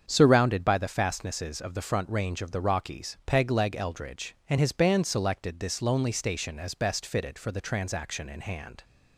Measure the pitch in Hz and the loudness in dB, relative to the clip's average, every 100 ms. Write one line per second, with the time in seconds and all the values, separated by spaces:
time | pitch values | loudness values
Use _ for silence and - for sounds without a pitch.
0 | - - 143 123 120 95 90 98 92 - | -2 6 8 10 6 2 2 2 0 0
1 | 95 - 92 - 80 73 95 95 - 107 | -2 -2 -6 -6 -8 -8 -6 -6 -2 -2
2 | 92 110 92 87 87 90 98 92 - - | 0 -2 -2 -4 -4 -2 2 0 -2 -10
3 | - - - 135 127 113 104 - 92 85 | -10 -10 2 2 4 2 0 -2 -6 -6
4 | 71 - - - - 139 143 - 175 196 | -10 -10 -12 -14 -2 2 2 4 4 4
5 | 175 107 98 95 92 87 95 - 120 131 | 2 0 0 -2 -6 -6 -6 -2 0 2
6 | 131 - - 85 - 76 90 - 107 - | 0 -2 -4 -4 -6 -8 -10 -2 -2 -2
7 | - 113 71 - - 95 - 110 92 87 | -4 -4 -4 -8 -6 -6 -4 -4 -2 -6
8 | 73 - 76 73 - 85 - - - _ | -6 -8 -8 -10 -8 -8 -10 -16 -20 _
9 | _ | _